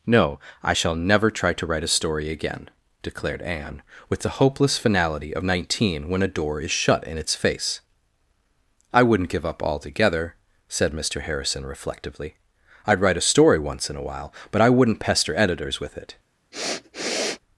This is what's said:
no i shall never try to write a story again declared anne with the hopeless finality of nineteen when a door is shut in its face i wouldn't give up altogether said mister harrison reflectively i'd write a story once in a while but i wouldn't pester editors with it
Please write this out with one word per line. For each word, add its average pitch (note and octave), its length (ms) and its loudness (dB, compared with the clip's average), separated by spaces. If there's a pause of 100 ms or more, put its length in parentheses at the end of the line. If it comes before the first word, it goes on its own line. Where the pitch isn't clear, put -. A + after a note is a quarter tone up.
no F#2 320 4 (240)
i E2+ 100 0
shall E2+ 240 2
never G2+ 340 4
try F2+ 220 0
to - 140 -4
write D#2 180 -2
a - 140 -2
story D#2 320 -2
again D#2 400 -6 (320)
declared - 400 -6
anne C#2+ 400 -8 (260)
with F#2+ 120 -2
the - 180 -4
hopeless C#3 400 2
finality D#2+ 580 0
of E2 80 -4
nineteen F2+ 680 -2
when F#2 140 0
a G2 60 2
door D2+ 320 -4
is D#2+ 100 -6
shut - 320 0
in D#2+ 160 -8
its - 160 -4
face - 460 -2 (1120)
i B2 80 8
wouldn't G#2 280 4
give E2 160 -4
up D#2+ 140 -6
altogether E2 760 -2 (320)
said D#2+ 260 0
mister D2 280 -6
harrison C#2 440 -4
reflectively C#2+ 720 -10 (500)
i'd G#2 140 4
write F#2 180 4
a - 140 0
story C#3+ 260 8
once C#2+ 320 -6
in D2 60 -8
a C#2 60 -8
while C#2+ 300 -8 (200)
but G#2 100 4
i A#2+ 80 8
wouldn't B2 300 4
pester - 340 0
editors E2+ 460 0
with - 180 -10
it - 160 -16 (1400)